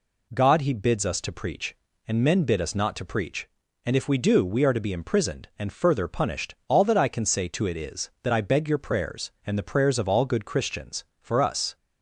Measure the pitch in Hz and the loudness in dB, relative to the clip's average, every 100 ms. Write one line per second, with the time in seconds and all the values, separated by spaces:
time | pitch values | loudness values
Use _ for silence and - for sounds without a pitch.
0 | _ _ _ 110 131 156 139 120 117 113 | _ _ _ 2 4 4 2 0 2 2
1 | 95 85 - - 92 - - - _ _ | 0 -4 -6 -6 -8 -6 -10 -12 _ _
2 | - 113 127 190 123 98 85 98 104 - | -4 2 4 4 2 0 0 -2 -2 -4
3 | 92 113 80 - - _ _ _ - 131 | -6 -6 -4 -8 -12 _ _ _ -2 0
4 | - 135 147 226 92 110 143 117 104 87 | 0 0 4 4 4 2 2 2 -2 -4
5 | 80 208 123 69 - - 101 - 175 131 | 0 0 0 -6 -16 -8 -8 0 2 2
6 | 87 - 139 69 - - _ 143 202 208 | -2 -2 -2 -2 -10 -14 _ 2 4 2
7 | 135 - 107 - 90 - 101 82 73 - | 2 0 -2 -2 -4 -2 -2 -2 -8 -10
8 | - _ 123 113 98 139 156 147 - 113 | -12 _ 0 0 2 0 2 -4 0 -2
9 | 82 - - _ - 101 - 143 139 120 | -2 -8 -14 _ -4 -4 0 2 2 2
10 | 95 104 131 117 - 139 - - 67 - | 2 2 2 -2 -2 -4 -4 -8 -10 -12
11 | - _ _ 120 131 - - - _ _ | -14 _ _ 0 0 -2 -6 -8 _ _